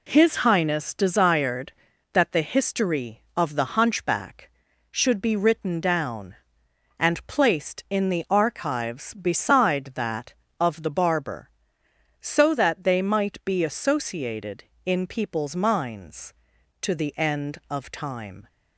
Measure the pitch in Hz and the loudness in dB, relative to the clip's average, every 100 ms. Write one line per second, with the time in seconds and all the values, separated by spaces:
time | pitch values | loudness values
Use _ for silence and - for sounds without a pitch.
0 | - 294 330 - 247 190 156 151 - - | 4 6 6 4 4 4 2 -2 -4 -2
1 | 190 196 180 160 131 123 147 _ _ _ | 0 4 4 4 0 -4 -10 _ _ _
2 | _ 190 180 170 151 269 - - 196 151 | _ 0 2 0 0 -2 -2 -4 -2 -2
3 | 120 110 _ - 165 147 135 - 226 - | -4 -12 _ -2 0 0 0 2 2 2
4 | - 104 98 - - _ _ _ _ - | -2 -2 -2 -18 -20 _ _ _ _ -2
5 | 262 214 226 214 214 226 190 170 180 175 | 0 2 0 2 2 2 -2 -2 0 0
6 | 143 110 95 - _ _ _ _ _ - | -2 -6 -10 -18 _ _ _ _ _ 0
7 | 165 170 - - 269 160 - - _ 196 | 0 0 -4 2 2 2 -6 -18 _ -2
8 | 190 175 - 202 226 - 156 123 117 123 | 0 -2 2 2 2 -2 -4 -2 -4 -6
9 | - 208 175 165 - 277 202 143 135 127 | -14 -4 -2 -2 2 4 4 0 -4 -4
10 | 117 110 - _ _ _ 175 160 156 147 | -4 -4 -8 _ _ _ 0 0 -4 0
11 | 175 160 135 90 - _ _ _ _ _ | 2 0 -4 -10 -14 _ _ _ _ _
12 | _ _ - - 302 277 180 165 185 185 | _ _ -2 2 4 4 2 2 0 0
13 | 196 214 202 - - 185 165 - 277 294 | 0 0 -2 -4 -4 0 -2 -2 -2 -2
14 | - 175 123 110 104 101 _ _ - 180 | -2 -6 -6 -6 -8 -12 _ _ -2 -2
15 | 185 - 208 160 147 175 208 202 127 104 | -2 -4 -4 -4 -4 -2 0 0 -4 -8
16 | 85 - - _ _ _ _ _ - 160 | -14 -18 -20 _ _ _ _ _ -6 -4
17 | 151 - 156 147 143 147 _ 143 - - | -4 -2 -2 -2 -6 -10 _ -8 -8 -10
18 | 147 123 104 95 101 _ _ | -8 -8 -10 -14 -20 _ _